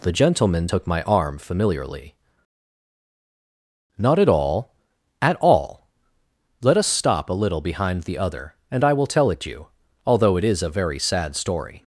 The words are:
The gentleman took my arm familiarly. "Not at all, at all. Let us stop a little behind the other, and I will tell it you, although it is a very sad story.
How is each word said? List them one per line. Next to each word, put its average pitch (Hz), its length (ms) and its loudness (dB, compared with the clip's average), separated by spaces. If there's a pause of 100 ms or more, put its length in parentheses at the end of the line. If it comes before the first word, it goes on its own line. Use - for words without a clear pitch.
The 92 100 0
gentleman 92 560 2
took 90 220 -4
my 82 160 -2
arm 78 360 0
familiarly. 85 760 -4 (1800)
"Not 127 220 2
at 196 100 4
all, 78 440 0 (480)
at 160 200 0
all. - 480 2 (720)
Let 135 160 4
us 208 100 0
stop 92 420 -2
a 90 40 -2
little 95 280 -2
behind 90 420 -4
the 90 140 -8
other, 73 380 -6 (160)
and 127 140 0
I 147 80 4
will 139 140 0
tell 143 220 2
it 82 160 -4
you, 76 240 -14 (380)
although 107 300 4
it 90 80 0
is 98 180 0
a 82 60 -2
very 80 300 -2
sad 80 360 -2
story. 71 500 -6 (120)